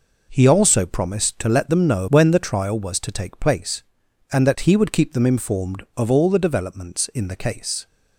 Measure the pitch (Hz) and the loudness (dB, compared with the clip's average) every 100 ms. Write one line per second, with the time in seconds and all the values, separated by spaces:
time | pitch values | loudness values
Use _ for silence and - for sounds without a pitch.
0 | _ _ _ - 127 175 214 120 87 - | _ _ _ 4 4 6 4 0 -2 -6
1 | 90 101 - - 113 123 - 170 175 98 | -6 -4 -6 -4 0 0 0 0 2 0
2 | 92 143 160 175 - 101 98 110 98 - | 2 4 6 2 0 -4 -4 -6 -6 -8
3 | - 101 90 - 156 117 - - _ _ | -8 -8 -10 -2 -2 -2 -6 -12 _ _
4 | _ _ _ 135 131 127 - 208 220 - | _ _ _ 2 2 2 2 4 2 0
5 | 156 123 123 127 - 98 92 98 - - | -2 0 2 0 -2 -4 -4 -8 -10 -6
6 | 113 135 180 196 180 107 92 98 87 - | 0 2 2 0 0 -2 -6 -12 -12 -8
7 | - 135 92 92 120 98 - - - _ | -8 -6 -6 -6 -8 -8 -10 -10 -12 _
8 | _ | _